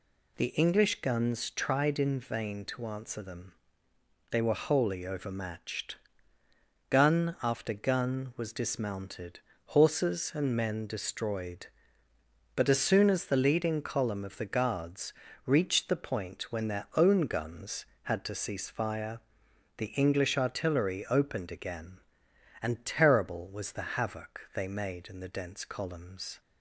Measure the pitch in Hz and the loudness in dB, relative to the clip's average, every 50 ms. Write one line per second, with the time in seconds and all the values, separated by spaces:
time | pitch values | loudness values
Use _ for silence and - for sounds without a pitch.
0 | _ _ _ _ _ _ _ - 123 120 - - 160 175 175 202 214 202 - - | _ _ _ _ _ _ _ -2 -2 0 2 2 4 4 6 4 4 4 2 -2
1 | - 139 120 117 117 120 120 - - - _ - - - 135 139 147 151 143 143 | 0 0 2 2 2 0 0 -2 -6 -6 _ -4 -2 0 0 2 2 0 2 2
2 | 139 139 139 131 117 - 120 113 110 104 101 101 101 - - - 117 110 107 107 | 0 2 0 -2 -4 -4 -4 -4 -2 -4 -4 -6 -8 -10 -8 -8 -8 -6 -6 -8
3 | 110 - - 110 98 95 87 87 90 95 _ _ _ _ _ _ _ _ _ _ | -8 -8 -8 -8 -8 -8 -10 -12 -12 -16 _ _ _ _ _ _ _ _ _ _
4 | _ _ _ _ _ _ - 117 113 113 107 - - - 147 139 120 104 95 90 | _ _ _ _ _ _ 0 2 2 2 0 0 0 2 2 4 4 2 0 -4
5 | 90 92 95 92 - 104 95 98 95 90 85 - _ - - - - - - - | -4 -6 -6 -6 -6 -6 -6 -4 -6 -6 -8 -10 _ -10 -10 -8 -10 -10 -18 -18
6 | _ _ _ _ _ _ _ _ _ _ _ _ _ _ _ _ _ _ - 135 | _ _ _ _ _ _ _ _ _ _ _ _ _ _ _ _ _ _ 4 6
7 | 143 151 165 170 170 170 165 - - 117 117 - - - 107 104 - 131 131 127 | 6 6 6 4 2 0 -4 -2 -2 -2 -2 -2 -4 -6 -6 -2 0 0 2 2
8 | 123 127 131 131 131 131 - - 117 107 - - 120 - - - 107 104 98 95 | 2 0 -2 -4 -6 -8 -6 -8 -8 -6 -4 -4 -2 -2 -2 -2 -4 -4 -4 -6
9 | 95 92 - - 90 87 - - _ _ _ _ _ - - 147 156 151 - - | -8 -10 -10 -12 -12 -12 -12 -16 _ _ _ _ _ 2 6 6 6 6 6 0
10 | 180 175 175 170 - - - 151 147 135 120 117 113 110 107 110 110 101 113 104 | -2 -2 -2 -4 -6 -6 -4 -2 -2 0 0 0 0 -2 -2 -4 -6 -6 -6 -6
11 | - - - - 117 107 101 95 90 90 87 - - - _ _ _ _ _ _ | -6 -6 -4 -4 -4 -2 -2 -4 -4 -8 -10 -12 -16 -20 _ _ _ _ _ _
12 | _ _ _ _ _ _ _ _ _ _ _ - 127 135 135 - - - 190 196 | _ _ _ _ _ _ _ _ _ _ _ 0 4 4 4 4 6 6 6 6
13 | 208 202 190 165 - - 139 131 131 139 156 170 170 165 160 151 143 - - 143 | 8 6 4 2 0 0 2 4 4 4 4 4 0 0 0 -2 -4 -2 0 0
14 | 131 117 101 101 101 101 - - 113 98 - 127 127 123 107 87 82 85 92 - | 0 2 0 -2 -4 -8 -6 -6 -6 -2 0 0 2 2 0 -2 -6 -8 -8 -10
15 | - - - - - - - - _ - 131 156 185 185 - - - - 185 - | -10 -10 -10 -14 -20 -20 -20 -12 _ 4 4 4 4 4 0 0 2 0 -2 -2
16 | - - 135 110 95 90 98 - - - - 113 113 107 104 101 - _ - - | 0 -4 -2 -2 -2 -6 -10 -12 -10 -4 -2 -2 -2 0 -2 -4 -6 _ 4 6
17 | 170 190 202 196 156 - - 80 78 78 85 85 95 - - - - _ _ _ | 6 8 6 6 2 2 0 -2 -4 -4 -10 -12 -10 -10 -10 -10 -10 _ _ _
18 | _ - 117 104 - - 101 - - - 104 95 - - - - 110 107 110 110 | _ -2 -2 -2 -2 -6 -6 -4 -4 -4 -4 -6 -8 -10 -6 -4 -2 -2 -2 -4
19 | 107 107 113 113 _ _ _ _ _ _ _ _ _ _ _ - 110 - - - | -4 -6 -8 -10 _ _ _ _ _ _ _ _ _ _ _ -6 -6 -4 0 2
20 | 139 143 139 143 139 - - 139 131 123 - - - 160 156 131 104 95 92 95 | 4 4 4 4 2 2 2 0 0 -2 -2 -2 -2 0 2 2 0 0 -2 -4
21 | 107 - 123 139 143 143 - 107 90 82 85 - - 95 87 82 80 87 92 - | -2 2 2 2 2 2 -2 -6 -6 -6 -10 -8 -8 -8 -8 -8 -10 -14 -16 -20
22 | _ _ _ _ _ _ _ _ _ _ - - - 117 117 - - - - - | _ _ _ _ _ _ _ _ _ _ -14 -6 -4 -4 -4 -4 -6 -8 2 4
23 | 160 151 131 110 90 82 87 85 90 92 98 104 98 - - - 90 - - - | 6 6 6 6 4 -2 -6 -10 -10 -8 -8 -6 -6 -6 -6 -6 -6 -4 -2 -2
24 | 120 101 - 80 85 - _ - - - - 107 95 92 101 104 104 95 90 87 | -2 -2 -4 -12 -16 -14 _ -18 -18 -8 -6 -4 -4 -2 -4 -4 -4 -4 -6 -8
25 | 87 - 101 92 92 90 - 101 90 90 98 - - _ - - 101 90 90 85 | -10 -12 -10 -10 -10 -6 -6 -8 -8 -8 -10 -12 -12 _ -6 -6 -6 -6 -6 -10
26 | 87 90 95 92 - - - - _ _ _ _ | -12 -14 -12 -12 -12 -12 -12 -14 _ _ _ _